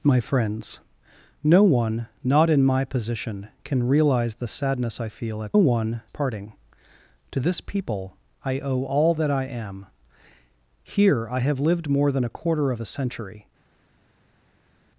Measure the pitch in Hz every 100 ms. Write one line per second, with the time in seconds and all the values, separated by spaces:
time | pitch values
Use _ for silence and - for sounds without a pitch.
0 | 143 127 - 135 110 107 - - _ _
1 | _ - _ _ 151 175 208 123 113 113
2 | 117 _ 127 147 165 147 135 131 135 127
3 | 110 117 - 101 101 _ - 131 120 143
4 | 151 127 120 - 113 - 139 131 120 -
5 | 113 - 113 107 107 208 160 117 110 117
6 | _ - 139 107 104 - _ _ _ -
7 | _ _ _ 135 139 180 - 196 190 101
8 | 95 _ _ _ 135 135 139 131 135 139
9 | 160 160 151 139 131 120 104 95 98 _
10 | _ _ - _ _ _ _ _ - -
11 | 202 127 110 127 131 131 151 175 151 139
12 | 143 135 120 - 170 156 139 113 110 -
13 | 127 - 98 104 _ _ _ _ _ _
14 | _ _ _ _ _ _ _ _ _